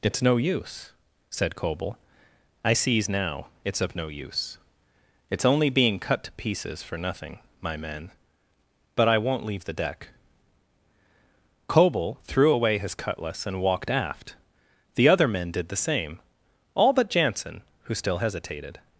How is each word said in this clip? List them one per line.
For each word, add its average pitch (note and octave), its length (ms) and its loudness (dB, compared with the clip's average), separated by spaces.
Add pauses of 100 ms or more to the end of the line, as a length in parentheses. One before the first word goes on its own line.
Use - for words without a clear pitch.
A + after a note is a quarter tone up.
"It's G#2+ 200 0
no B2 140 6
use," A#2+ 560 -4 (340)
said - 280 -4
Coble, E2 420 -4 (640)
"I A2 80 4
sees A2+ 380 2
now F2 400 -2 (160)
it's G2 160 -4
of F#2 160 -2
no E2 100 -4
use; - 500 -10 (720)
it's - 160 -2
only C#3+ 260 4
being A#2+ 280 2
cut - 240 -2
to - 100 -16
pieces - 520 -6
for - 120 -8
nothing, E2 440 -6 (200)
my D#2+ 160 -6
men; D#2 360 -10 (840)
but A2+ 140 6
I A2+ 100 6
won't A#2 260 -2
leave G#2 200 -6
the - 80 -6
deck." D2+ 380 -6 (1600)
Coble B2 560 4
threw D3 300 4
away A#2 280 2
his G2+ 160 -6
cutlass, - 520 -6
and F#2+ 160 -4
walked F#2 280 0
aft; A#2+ 460 -6 (600)
the C3 120 8
other F3 200 6
men F2+ 220 -4
did F2 200 -4
the G2+ 80 -4
same, E2+ 420 -4 (540)
all A#3 180 6
but A#3 160 2
Jansen, G#2+ 540 0 (220)
who A2+ 100 -4
still F#2 240 -2
hesitated. E2 640 -6 (200)